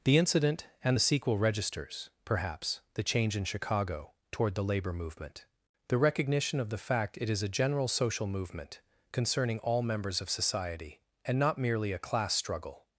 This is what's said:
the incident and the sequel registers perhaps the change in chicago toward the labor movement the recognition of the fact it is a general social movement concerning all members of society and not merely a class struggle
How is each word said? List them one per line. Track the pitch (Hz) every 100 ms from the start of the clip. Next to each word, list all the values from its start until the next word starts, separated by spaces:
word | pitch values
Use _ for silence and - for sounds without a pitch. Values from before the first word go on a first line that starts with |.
the | - 147
incident | 175 165 147 156 - _
and | 127
the | 127
sequel | - 143 - 104
registers | 110 107 - - 71 - - _
perhaps | - 98 90 76 - - _
the | -
change | 104 120 110 104
in |
chicago | 92 107 - 104 98 76 76 _ _
toward | - 110
the | 95
labor | 101 101 92
movement | 85 82 - 78 - - _ _ _ -
the | 123
recognition | 151 156 135 143 - 147
of | 107
the | 107
fact | - 123 104 -
it | 110
is | 101
a | 101
general | 98 131 143 131
social | - 120 - 104
movement | 98 92 90 71 - _ _ _
concerning | - 117 - 123 110
all | 120 120
members | 117 110 98 92
of | 92
society | - - 104 90 82 76 - _ _
and | - 127
not | 147 151
merely | 123 113 104
a | 90
class | - 117 101
struggle | - - 85 73 - _